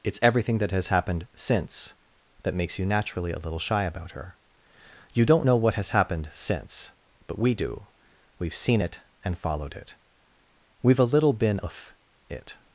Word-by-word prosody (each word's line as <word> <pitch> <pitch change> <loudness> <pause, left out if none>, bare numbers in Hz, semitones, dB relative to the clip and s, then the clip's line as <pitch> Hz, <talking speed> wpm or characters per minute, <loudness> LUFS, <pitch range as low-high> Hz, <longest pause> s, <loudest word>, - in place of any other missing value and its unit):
"It's - - -1
everything 120 -1 +4
that 105 -2 -2
has 95 -2 +1
happened 90 -2 -1
SINCE - - +1 0.5
that - - -3
makes 90 +1 -1
you 95 - -2
naturally 100 -4 -2
a - - -7
little 80 -1 -7
shy 105 +3 0
about 90 -1 -8
her. 90 -2 -14 0.8
You 115 - +4
don't 160 -1 +5
know 125 -2 +5
what 115 -1 +2
has 100 -3 -2
happened 85 -7 0
since, - - 0 0.3
but - - -9
we 120 +2 +2
do; 105 - -6 0.5
we've 85 -2 -6
seen 120 -3 +5
it 85 -4 -3 0.2
and 90 -1 -4
followed 75 -4 -5
it; - - -15 0.9
we've 130 +1 +5
a 125 - +7
little 150 +3 +4
been 105 -4 0
OF - - -12 0.3
it." - - -10
100 Hz, 175 wpm, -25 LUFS, 85-115 Hz, 0.9 s, a